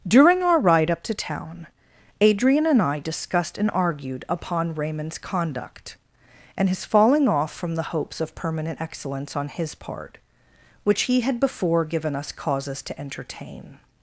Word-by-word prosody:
During 305 - +8
our 350 -2 +5
ride 165 - +5
up 170 0 -1
to 220 - -3
town, 165 -2 -7 0.5
Adrian 250 +9 +5
and 295 -8 +5
I 150 -5 0
discussed 165 +3 -3
and 210 +1 +1
argued 145 -8 -2
upon 170 -1 -3
Raymond's 155 +1 -5
conduct, 165 -8 -6 0.6
and 195 -1 +2
his 185 - -3
falling 250 +7 +5
off 150 -6 +1
from 170 -2 -5
the 165 - -2
hopes 160 -2 -5
of 160 -1 -5
permanent 160 0 -5
excellence 140 -3 -7
on 145 0 -3
his 165 -1 -6
part, - - -12 0.7
which 205 0 +3
he 250 0 +2
had 245 0 -1
before 170 -11 +1
given 155 -2 -3
us 145 +1 -6
causes 135 -2 -4
to - - -9
entertain. 140 -1 -11
165 Hz, 160 wpm, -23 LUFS, 155-210 Hz, 0.7 s, During